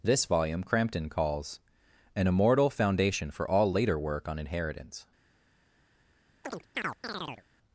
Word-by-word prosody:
This -, -, +4 dB
volume 80 Hz, +2 st, 0 dB
Crampton 110 Hz, -8 st, 0 dB
calls 75 Hz, -1 st, -3 dB, 0.6 s
"an 95 Hz, -, +1 dB
immortal 115 Hz, +10 st, +5 dB
foundation 100 Hz, -, +1 dB
for -, -, -5 dB
all 100 Hz, +1 st, +4 dB
later 95 Hz, -4 st, +1 dB
work 75 Hz, 0 st, -5 dB
on 80 Hz, -, -6 dB
inheritance." 80 Hz, 0 st, -7 dB
90 Hz, 100 wpm, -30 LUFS, 80-105 Hz, 0.6 s, immortal